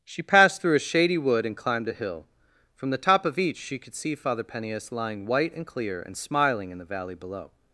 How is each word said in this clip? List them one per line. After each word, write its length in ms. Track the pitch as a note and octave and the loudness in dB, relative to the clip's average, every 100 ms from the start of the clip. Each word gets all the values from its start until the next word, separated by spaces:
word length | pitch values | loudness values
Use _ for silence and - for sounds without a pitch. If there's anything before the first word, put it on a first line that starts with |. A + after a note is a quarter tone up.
She 200 | - - | -10 -10
passed 380 | E3 G3 F#3+ - | 6 8 8 6
through 140 | F3 | 2
a 40 | D3 | 2
shady 380 | - E3 F3 F3 | 4 2 4 2
wood 280 | C3+ A#2 | 2 2
and 100 | A2 | 0
climbed 320 | G#2+ C3 A#2 A2 | -4 -2 -2 -4
a 60 | |
hill, 340 | - G2+ E2 - _ _ _ _ | -4 -6 -6 -14 _ _ _ _
from 140 | _ C3+ | _ -6
the 80 | C3 | -2
top 280 | - F#3+ | 4 4
of 120 | F3+ C#3+ | 2 -2
each 200 | F3+ - | -2 -4
she 200 | - C3 | -10 -10
could 180 | - | -10
see 200 | - D#3 | -8 -6
Father 280 | D3 C3+ A#2 | -4 -4 -4
Peneus 480 | A2 A#2 A2 G#2+ - | -4 -8 -6 -8 -6
lying 340 | A#2 A2+ G#2 | -6 -6 -6
white 280 | G2+ C3 E3 | -2 0 0
and 140 | D#3+ | -6
clear 360 | E3 B2+ G#2+ F2+ | -10 -6 -6 -6
and 160 | - - | -10 -12
smiling 540 | - D3 C#3+ A#2 F#2 | -4 0 2 0 -6
in 60 | F2+ | -12
the 80 | |
valley 300 | E2+ G2 F#2 | -10 -8 -8
below. 360 | F2 F#2 F#2+ D2+ _ _ | -10 -10 -10 -12 _ _